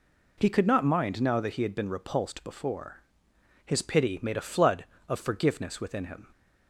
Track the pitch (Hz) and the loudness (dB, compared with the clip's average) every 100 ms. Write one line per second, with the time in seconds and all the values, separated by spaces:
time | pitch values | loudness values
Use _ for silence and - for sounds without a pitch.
0 | _ _ _ _ 208 208 185 262 139 170 | _ _ _ _ 4 4 4 4 4 2
1 | 113 104 131 117 107 113 110 101 101 92 | 0 0 2 2 0 -2 -2 -2 -4 -6
2 | - 143 98 - 101 - 139 92 - - | -2 -2 -2 -8 -14 -8 -6 -6 -10 -18
3 | _ _ _ _ _ _ - 165 - 160 | _ _ _ _ _ _ -4 -4 2 2
4 | 123 92 110 110 - - 156 95 - _ | 2 -2 -4 -4 -4 4 4 4 -8 _
5 | - 127 - 104 151 - 92 - 101 104 | -6 -4 -4 2 0 0 -8 -8 -8 -6
6 | 87 87 - _ _ _ | -8 -12 -18 _ _ _